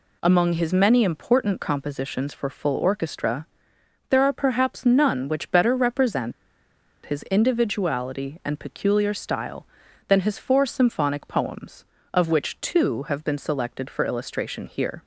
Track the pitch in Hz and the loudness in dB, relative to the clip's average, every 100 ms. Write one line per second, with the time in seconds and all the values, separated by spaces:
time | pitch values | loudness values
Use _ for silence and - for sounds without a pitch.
0 | _ _ 180 185 175 170 165 185 202 247 | _ _ 2 4 2 0 0 2 4 4
1 | 202 160 - 254 202 175 - 143 147 139 | 2 -2 2 2 2 -4 -2 -2 -2 -6
2 | 135 - 143 - 135 - 147 135 175 202 | -6 -4 -6 -6 -8 -2 -2 0 0 0
3 | 160 - 113 131 156 _ _ _ _ _ | -6 -4 -4 -4 -8 _ _ _ _ _
4 | _ 269 277 269 269 233 262 - 247 247 | _ 2 2 2 -2 0 -2 0 2 4
5 | 294 131 139 156 - 175 208 254 247 - | 4 0 -2 -4 2 2 2 2 0 0
6 | 254 139 117 - _ _ _ _ _ _ | 0 0 -4 -8 _ _ _ _ _ _
7 | - 147 - 196 226 233 226 - 180 123 | -8 -8 0 2 2 2 -2 0 -2 -2
8 | 127 135 135 156 - 147 143 - 202 208 | -4 -6 -8 -6 -6 -6 -8 -2 0 2
9 | 208 208 - 123 127 139 - _ - _ | 0 -4 -4 -4 -4 -10 -16 _ -20 _
10 | _ 196 185 202 - 262 277 - 247 - | _ 2 2 -4 0 2 2 2 0 2
11 | 143 143 - 147 127 - - - _ _ | -2 -2 -4 -4 -4 -8 -14 -18 _ _
12 | _ 180 165 160 - - - 339 190 117 | _ -2 2 0 -2 -8 -2 0 0 -2
13 | 143 147 151 143 - 143 120 - 131 - | -4 -4 -2 -4 -2 -2 -4 -6 -8 -4
14 | 123 123 - - 107 - 127 - 123 - | -2 -2 -6 -6 -6 -8 -8 -4 -4 -4